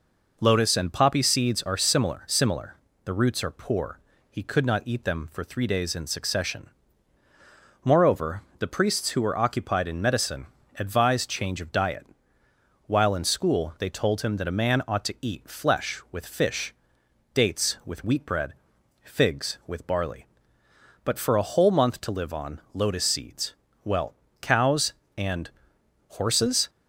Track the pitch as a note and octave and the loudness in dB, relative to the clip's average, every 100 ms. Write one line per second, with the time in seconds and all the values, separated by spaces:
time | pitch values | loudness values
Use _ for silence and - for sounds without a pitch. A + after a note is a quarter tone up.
0 | _ _ _ _ A2 A2 A2+ - F2+ - | _ _ _ _ 4 6 4 0 -2 4
1 | C#3 C#3+ C3 - B2 A2 - F#2+ - D3 | 4 4 2 2 0 -2 -4 -2 2 2
2 | F#2+ - - - B2 E2 - - _ _ | 2 -2 -4 0 2 0 -6 -18 _ _
3 | - F#2 B2 - E2+ - - G#2 C#2 - | -6 0 0 0 -6 -8 -4 -2 -2 -10
4 | _ _ _ - - D3+ B2+ G#2+ - A#2 | _ _ _ -10 -2 0 2 0 -2 -4
5 | - E2 D#2 - F2 - A#2+ F#2+ F2 F2 | -2 -4 -6 -10 -8 -4 0 0 -2 -4
6 | D2+ F2 - G2 F2+ - - _ _ _ | -6 -6 -2 -2 -2 -8 -16 _ _ _
7 | _ _ _ _ - - - _ B2+ D#3+ | _ _ _ _ -20 -20 -20 _ 4 6
8 | E3+ F#2+ D#2+ F#2+ - _ G#2+ - G3+ - | 6 4 -4 -6 -12 _ -6 0 0 0
9 | - C3+ A2 - A#2+ - - F#2+ F2 E2 | -2 0 0 0 0 -2 -2 -2 0 0
10 | A2 B2 - C#2 B1+ _ _ - G2+ A#2 | 0 0 -2 -6 -12 _ _ -8 0 4
11 | A#2+ B2+ - - F#2+ F#2 E2 G2+ F#2+ C#2 | 4 2 -2 -4 -4 -4 -2 0 0 -4
12 | - _ _ _ _ _ _ _ - G#2 | -14 _ _ _ _ _ _ _ 0 4
13 | G#2 F#2+ E2 - F#3 G#2 D#2+ - F#2 - | 4 2 -2 0 2 2 0 -4 -6 0
14 | G#2+ G#2+ A#2 G2+ F2 F#2+ A#2 B2+ - G#2 | 0 0 -2 -2 -2 0 2 0 0 -4
15 | - - A#2+ F2+ - - C#3+ A2 - - | -4 -8 -8 -8 -14 -4 0 0 -2 -10
16 | - F2+ - - D3+ - - _ _ _ | -10 -12 -12 -2 -2 -2 -10 _ _ _
17 | _ _ _ - G#2+ - - - - E2+ | _ _ _ 2 2 2 -4 -4 -10 -8
18 | G#2 C#3+ - E2+ C#2 - _ _ _ _ | -2 -2 -2 -4 -4 -8 _ _ _ _
19 | - - A2+ C#2 - - - E2+ - F2+ | -12 0 0 0 -8 -10 -10 -10 -2 -2
20 | E2 - _ _ _ _ _ _ - _ | -2 -8 _ _ _ _ _ _ -20 _
21 | - - - A2 G2+ - F#3+ F3 B2 - | -6 -2 2 2 2 4 4 6 2 0
22 | - F#2 E2 D#2+ C#2+ E2+ _ F#2+ G#2 F2+ | -6 -6 -4 -6 -8 -12 _ -2 0 0
23 | - - A#1+ - - _ _ _ G#2 F#2+ | -2 -2 -6 -10 -10 _ _ _ -2 -2
24 | C#2 _ _ _ - A#2+ C3 D3+ - - | -2 _ _ _ 2 4 4 2 -2 -6
25 | _ - G2 F2+ E2 _ _ _ _ _ | _ -6 -4 -4 -6 _ _ _ _ _
26 | _ - G#2 - A#3 B3+ - _ | _ -4 0 2 2 0 -4 _